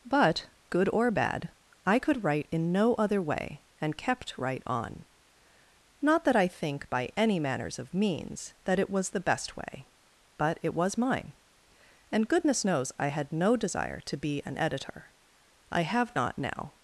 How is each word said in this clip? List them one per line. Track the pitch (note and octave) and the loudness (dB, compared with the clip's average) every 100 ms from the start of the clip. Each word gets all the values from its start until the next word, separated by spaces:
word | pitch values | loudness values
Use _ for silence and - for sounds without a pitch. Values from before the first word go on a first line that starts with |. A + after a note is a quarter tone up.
But, | - C#4+ F#3+ - - _ _ | 2 4 4 4 -6 _ _
good | F3 G3 | 2 4
or | G3+ A#3+ | 4 2
bad, | F#3 A#2+ - E3+ _ _ _ | 2 0 -2 -6 _ _ _
I | - A#3 | 2 2
could | - C4+ | 2 2
write | G3 D3+ - | 2 0 0
in | E3 E3 | -2 2
no | F#3 A3+ | 4 4
other | A#3 G#3 G3+ | 4 2 0
way, | D#3 - - - _ _ | 0 -2 -4 -10 _ _
and | D#3 D3+ | -4 -2
kept | - B3+ - - | -2 -2 -4 -6
right | C3 C3 | -4 -4
on. | - A#2 G#2+ - - _ _ _ _ _ _ _ _ _ | -4 -4 -6 -12 -18 _ _ _ _ _ _ _ _ _
Not | C#4+ E4 | 2 4
that | E4 | 4
I | A#3 F#3 | 4 2
think, | - D#3 C#3+ - | 0 -4 -4 -4
by | B2+ B2+ | -4 -2
any | - A3 F#3 | 0 2 2
manners | C#3+ A#2 F#2 - | 0 -2 -4 -8
of | B2+ | -6
means, | F3+ G#3 D3+ - - - - | 0 0 0 -6 -10 -14 -8
that | - F#3 | 0 0
it | - | 2
was | G3 F#3 | 0 -2
the | G3 | -2
best | E3+ B2+ - | 0 -2 -2
way, | - - - - _ _ _ _ - | -10 -12 -12 -18 _ _ _ _ -2
but | D3+ E3 | -2 0
it | E3 | -4
was | D#3 F#3 - | 0 0 0
mine. | E3+ D#3 - - _ _ _ _ - - _ | 0 -2 -4 -18 _ _ _ _ -20 -20 _
And | G#3+ A3 | -2 2
goodness | E4+ D#4 B3+ | 2 2 2
knows | G3+ D#3 C3 - | 2 0 -2 -2
I | C#3+ | -4
had | D3 C#3+ | -2 -4
no | D#3+ F#3+ | 0 2
desire | A#3+ F#3+ - B1+ C#2 | 2 0 -2 -4 -8
to | - C#3+ | -8 -6
be | D3+ C#3+ | -4 -4
an | - C#3 | -6 -2
editor. | D#3+ C3+ - - - _ _ _ _ _ _ | -2 -2 -8 -14 -20 _ _ _ _ _ _
I | - | -2
have | D#3+ A#3 A#3 - | 0 0 0 0
not | A#2+ - | -2 -2
now. | B2+ - D3+ _ | -6 -6 -10 _